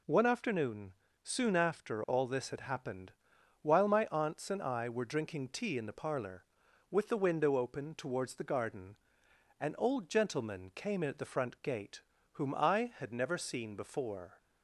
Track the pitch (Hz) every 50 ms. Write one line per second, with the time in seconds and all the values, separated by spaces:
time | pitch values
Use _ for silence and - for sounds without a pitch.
0 | _ - 147 196 233 240 240 233 - 247 208 175 147 123 110 104 101 95 - _
1 | _ _ _ _ _ - - - 247 226 185 170 170 170 156 - _ - 117 107
2 | - - 127 127 135 120 131 135 - - - - 110 135 135 131 _ 127 98 92
3 | 92 92 - _ _ _ _ _ _ _ _ _ - 151 151 180 202 208 208 208
4 | 220 - - 156 151 156 165 - - - 196 196 - 139 123 117 117 120 117 120
5 | 123 113 143 151 156 147 160 147 131 123 - - 247 214 147 123 110 107 - -
6 | - 156 151 139 107 95 92 90 _ _ _ _ _ _ _ _ _ _ - 202
7 | 214 - 240 208 196 180 165 160 151 147 139 127 123 120 - 147 139 156 156 -
8 | - 139 123 127 131 123 - - - - 156 127 117 110 - 101 92 95 107 _
9 | _ _ _ _ _ _ _ _ _ _ _ _ 135 151 - - 220 240 277 269
10 | 180 - - 214 220 - - 147 113 107 101 92 92 92 _ - - 202 208 185
11 | 160 143 - - 131 - - 147 127 120 - _ - 147 131 107 101 - - -
12 | _ _ _ _ _ _ _ - 147 135 147 - 147 160 190 214 240 240 - -
13 | 147 107 117 120 127 139 175 160 - - - 127 113 107 104 98 104 - - 151
14 | 131 113 101 95 90 92 - _ _ _ _ _